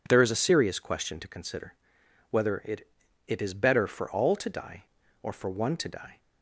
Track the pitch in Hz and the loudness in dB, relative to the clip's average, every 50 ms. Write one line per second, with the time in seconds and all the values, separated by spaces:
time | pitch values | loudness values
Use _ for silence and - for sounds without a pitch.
0 | _ - 127 123 127 113 117 - - - 180 156 117 95 90 - - - 87 80 | _ 6 6 6 6 6 2 0 2 4 6 6 6 4 0 -6 -6 -6 -6 -6
1 | - - 78 80 - - - 90 85 - - - - 90 _ _ _ _ _ _ | -4 -8 -10 -10 -12 -12 -14 -12 -12 -10 -10 -10 -12 -12 _ _ _ _ _ _
2 | _ _ _ _ _ _ - 110 107 107 101 - - - 107 - - _ _ _ | _ _ _ _ _ _ 0 2 2 2 -2 -2 -4 -8 -8 -8 -8 _ _ _
3 | _ _ _ _ _ - 113 101 107 98 92 101 101 131 131 123 101 90 - - | _ _ _ _ _ -6 -4 -4 -4 -6 -4 2 2 4 4 4 2 0 -4 -8
4 | 95 - - 98 120 156 202 - - 220 - - - - - - _ _ _ _ | -8 -4 -2 0 2 2 0 0 -4 -8 -8 -8 -12 -12 -16 -18 _ _ _ _
5 | _ _ _ _ - 110 95 - - 98 95 98 113 131 165 160 - - - - | _ _ _ _ -10 -10 -10 -6 -8 -8 -4 -2 -2 -2 -2 -4 -6 -8 -8 -12
6 | - - - _ _ _ _ _ | -16 -18 -20 _ _ _ _ _